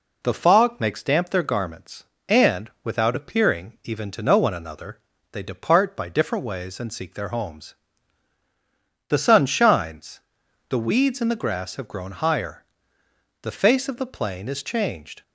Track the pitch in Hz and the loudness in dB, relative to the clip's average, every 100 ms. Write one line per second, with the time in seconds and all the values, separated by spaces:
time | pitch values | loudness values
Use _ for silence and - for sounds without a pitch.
0 | _ _ 123 113 165 202 233 233 110 - | _ _ -4 2 6 6 6 0 -4 -2
1 | - 151 180 185 143 113 90 85 - - | 0 0 0 -2 0 -2 -2 -8 -18 -20
2 | _ _ - 233 196 92 110 _ 113 113 | _ _ 0 4 4 2 -8 _ -6 0
3 | 113 - - 220 202 87 90 - - 107 | 0 0 -4 0 2 0 -8 -14 -8 -6
4 | 104 - 110 208 135 90 82 78 90 - | -6 -4 2 4 4 -2 -8 -10 -12 -14
5 | _ _ _ 107 95 90 - 170 196 - | _ _ _ -10 -8 -10 2 2 2 -6
6 | 87 90 - 220 123 92 92 - 117 - | -4 -2 -2 -4 -4 -6 -6 -8 -10 -8
7 | 92 - 101 117 95 78 - _ _ _ | -10 -8 -6 -4 -6 -10 -18 _ _ _
8 | _ _ _ _ _ _ _ _ _ _ | _ _ _ _ _ _ _ _ _ _
9 | _ 143 - 214 135 - 233 139 80 78 | _ 0 6 6 4 4 4 4 0 -12
10 | - - _ _ _ _ _ 123 113 233 | -18 -20 _ _ _ _ _ -2 2 2
11 | 269 247 226 233 117 92 92 - 123 98 | 2 0 -2 -2 -2 -2 -6 -10 -8 -8
12 | 92 95 160 143 85 - _ _ _ _ | -8 -2 0 0 -2 -10 _ _ _ _
13 | _ _ _ _ 110 - 208 262 269 240 | _ _ _ _ -10 2 4 4 -2 -6
14 | 262 - 104 92 107 139 - 233 190 82 | -8 -4 -4 -4 -6 -6 -4 -2 -2 -4
15 | 78 - _ | -12 -18 _